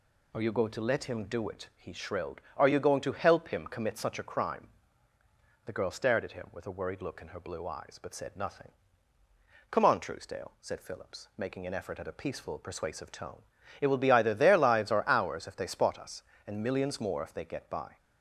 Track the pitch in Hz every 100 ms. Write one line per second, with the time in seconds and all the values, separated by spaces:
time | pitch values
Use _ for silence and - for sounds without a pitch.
0 | _ _ _ 120 113 110 107 113 113 143
1 | - 113 113 117 104 - - _ - 87
2 | - 101 76 69 - - 139 143 143 139
3 | 135 - 170 165 - 95 80 - 107 -
4 | 120 - - - 92 67 - _ _ _
5 | _ _ _ _ _ _ - 110 92 -
6 | 131 110 90 90 - 87 101 92 92 95
7 | 92 - 80 87 85 85 87 76 - -
8 | 90 - - 90 98 - - _ _ _
9 | _ _ _ _ _ - _ 226 202 101
10 | - - - - - _ - - - -
11 | - - - - 95 98 90 95 - 82
12 | 82 - 147 - - 73 - - 80 -
13 | - - - - _ _ - - 143 135
14 | 131 123 110 104 156 196 131 113 101 104
15 | - 120 90 80 - - 92 - 110 -
16 | - - _ _ - 104 113 135 139 -
17 | 107 73 82 - 82 73 _ 82 53 -
18 | _ _